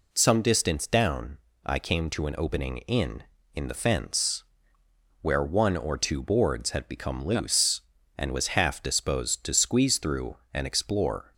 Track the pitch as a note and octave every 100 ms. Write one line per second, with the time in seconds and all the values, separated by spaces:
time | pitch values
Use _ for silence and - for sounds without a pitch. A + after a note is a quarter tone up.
0 | _ - - A2+ A2+ A2 - D2+ - A2+
1 | G#2 C2+ A#1 C#2 _ _ - C2+ - E2+
2 | D#2+ - D2+ C2+ D#2 D2 C2+ B1 - A#2+
3 | C#2 A1 - _ _ - C2+ - A#2+ F2+
4 | G1+ - - - _ _ _ _ _ _
5 | _ _ E2 C#2+ C#2+ F#2+ G#2+ F2 C2+ C#2+
6 | - C#2+ B1+ A2 F#2 A#1+ - D2 - B1+
7 | - C2 C#2+ A2+ - - - - _ _
8 | _ - C#2+ C2 - - E2 - - -
9 | - C2 A#1 - - - - B2 C3+ -
10 | D#2+ C2+ B1 - _ C2+ C#2 - - G#2
11 | E2 - -